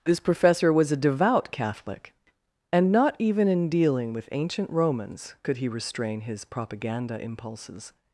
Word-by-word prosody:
This 170 0 +2
professor 175 -1 +4
was 155 -1 +3
a 150 - +1
devout 140 -1 +2
Catholic, - - -8 0.6
and 180 +2 +5
not 250 +8 +4
even 215 -2 +2
in 175 -3 +2
dealing 140 -9 +1
with 115 -1 -9
ancient 170 +8 -4
Romans 155 -11 -2
could 140 -3 -3
he 130 0 -3
restrain 110 -1 -6
his 110 -2 -9
propaganda 115 0 -7
impulses. 115 -1 -12
140 Hz, 150 wpm, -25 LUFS, 115-175 Hz, 0.6 s, and